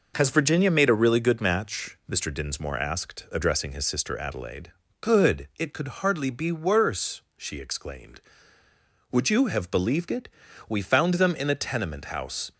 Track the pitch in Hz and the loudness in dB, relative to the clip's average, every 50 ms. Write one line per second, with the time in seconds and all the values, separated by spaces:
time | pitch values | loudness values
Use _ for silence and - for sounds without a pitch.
0 | _ _ _ - 143 131 - 156 143 143 160 175 196 196 165 151 143 127 117 107 | _ _ _ 0 0 4 4 2 4 4 4 4 4 4 4 4 6 6 6 6
1 | 113 117 117 120 113 120 117 113 110 92 87 92 - - - - - - - _ | 6 4 4 4 4 2 2 4 2 2 2 0 -2 -4 -8 -10 -10 -12 -14 _
2 | _ - - - - - 73 71 76 73 71 - 76 71 71 58 69 73 82 - | _ -6 -6 -4 -4 -4 -6 -6 -6 -6 -6 -4 -4 -4 -4 -4 -4 -4 -4 -6
3 | - - - - - - - 80 82 82 76 - - 71 67 73 71 - - 73 | -6 -10 -14 -18 -16 -8 -6 0 0 0 0 0 -4 -6 -8 -6 -6 -4 -4 -4
4 | - - 65 58 71 69 67 65 60 58 62 - 82 - _ _ _ _ _ _ | -6 -6 -6 -6 -6 -8 -8 -8 -10 -10 -12 -14 -16 -18 _ _ _ _ _ _
5 | - 220 233 202 185 127 82 69 65 - _ - 170 143 - - 139 131 - - | 0 4 4 6 6 4 4 0 -6 -16 _ -8 -8 -8 -6 -8 -8 -8 -8 -2
6 | - 196 196 156 139 131 123 123 160 170 170 156 156 180 208 220 220 151 101 - | -2 -2 0 0 -2 -4 -4 -4 -4 -4 -4 -2 0 2 2 2 2 2 -2 -4
7 | - - - - _ _ _ _ - - - 69 67 65 - - - 73 69 62 | -6 -8 -8 -12 _ _ _ _ -12 -10 -10 -10 -8 -8 -10 -8 -8 -10 -12 -12
8 | 55 53 57 - _ _ _ _ _ _ _ _ _ _ _ _ _ _ _ _ | -16 -20 -20 -20 _ _ _ _ _ _ _ _ _ _ _ _ _ _ _ _
9 | _ _ - 123 131 - 214 240 277 208 113 107 90 - - 90 90 107 139 170 | _ _ 0 0 2 4 2 2 2 2 0 -2 -2 0 0 0 2 2 0 -2
10 | 175 - 226 254 254 - _ _ - - - - - - 110 104 98 - - 135 | -2 -4 -6 -6 -6 -12 _ _ -20 -20 -20 -20 -8 -4 -4 -4 0 2 2 4
11 | 165 180 180 175 185 175 165 - 143 147 143 143 - - - 120 101 82 73 71 | 4 2 4 4 2 2 2 0 -2 -2 -2 -2 -4 -4 -4 -4 -4 -4 -6 -10
12 | - - 78 73 65 64 - - - - _ | -10 -8 -8 -8 -8 -6 -8 -8 -10 -10 _